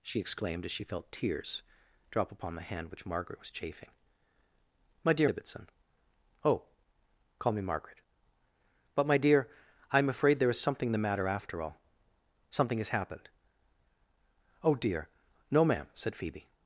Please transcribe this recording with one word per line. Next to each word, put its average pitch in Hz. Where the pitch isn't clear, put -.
she -
exclaimed 87
as 87
she -
felt -
tears -
drop 104
upon 87
the 82
hand 85
which -
Margaret 87
was -
chafing -
"my 165
dear 151
Ibbotson" -
"Oh! 127
call 120
me 104
Margaret!" 82
"But, 143
my 147
dear, 139
I 139
am 139
afraid 143
there 127
is -
something 127
the 107
matter, 101
after 95
all. 80
Something 120
has 107
happened." 95
"Oh, 156
dear, 95
no, 156
ma'am!" 87
said -
Phoebe. -